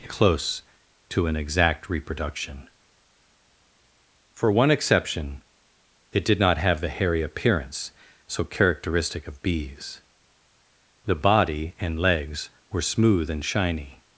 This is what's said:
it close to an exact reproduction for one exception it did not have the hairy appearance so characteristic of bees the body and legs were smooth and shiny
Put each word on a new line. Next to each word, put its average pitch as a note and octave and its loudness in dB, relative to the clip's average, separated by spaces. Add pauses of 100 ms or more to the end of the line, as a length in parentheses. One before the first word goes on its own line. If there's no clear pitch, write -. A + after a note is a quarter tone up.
it - -20
close - 2 (480)
to F2+ 0
an D#2+ 0
exact D#2 0
reproduction D2 -8 (1600)
for A2+ 2
one A#2+ 4
exception D#2+ 0 (720)
it F#2+ 0
did G2 2
not F2+ 2
have E2+ 0
the E2+ -4
hairy E2+ -2
appearance D#2 -2 (360)
so - -6
characteristic E2+ 0
of D2 -14
bees D2 -6 (1040)
the F#2+ 2
body E2 2
and E2 -4
legs D#2 -2 (200)
were - -2
smooth F#2+ 2
and D2+ -4
shiny D#2+ -4 (160)